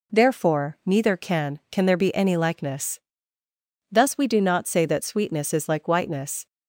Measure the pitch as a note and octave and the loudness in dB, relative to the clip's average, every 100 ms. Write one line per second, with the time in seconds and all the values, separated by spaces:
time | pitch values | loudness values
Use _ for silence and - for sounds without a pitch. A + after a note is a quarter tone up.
0 | _ G#3 B3+ - F3 D3 C#3+ - - G3+ | _ 4 4 4 0 2 -2 -6 0 2
1 | A3+ F#3 - E3+ D3 D3 _ - F#3 F3 | 2 -2 -2 -2 -2 -8 _ 0 2 2
2 | F#3+ - F#3+ F3 E3 - D3 C3+ - - | 0 0 0 2 0 -2 -8 -6 -8 -10
3 | _ _ _ _ _ _ _ _ _ G#3 | _ _ _ _ _ _ _ _ _ 2
4 | C#4 - C4+ A3 F#3+ F3 - F#3 D#3+ D3+ | 2 0 0 2 2 0 0 -2 0 0
5 | - G#3+ G#3 D#3 C#3+ D#3+ - D#3 - E3+ | -2 -4 -2 -4 -2 -4 -2 -4 0 -2
6 | G3+ C#3+ C#3 - - _ | -2 -6 -8 -10 -12 _